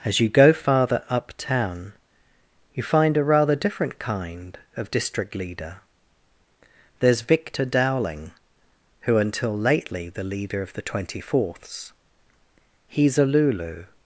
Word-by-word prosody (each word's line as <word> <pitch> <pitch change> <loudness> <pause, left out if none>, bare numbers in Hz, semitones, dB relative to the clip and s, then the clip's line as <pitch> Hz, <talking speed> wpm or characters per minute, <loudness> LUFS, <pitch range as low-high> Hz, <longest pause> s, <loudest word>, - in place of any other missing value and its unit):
As 105 - +1
you 115 -2 +3
go 140 +6 +9
farther 135 -5 +1
uptown 115 -6 -4 0.8
you - - -5
find 155 -1 +3
a 150 - +3
rather 150 0 +4
different 170 0 -3
kind 90 -5 -8 0.2
of - - -7
district - - -3
leader. 90 -2 -9 1.2
There's 125 -2 +4
Victor 155 +1 0
Dowling 125 -12 -1 0.7
who 120 -2 +2
until 105 +1 -1
lately 105 - -1
the 95 +2 -9
leader 100 +1 -6
of 95 - -10
the - - -8
Twenty - - -7
fourths. - - -4 0.9
He's 145 -2 +2
a 145 - +6
lulu. 105 - 0
115 Hz, 125 wpm, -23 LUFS, 95-140 Hz, 1.2 s, go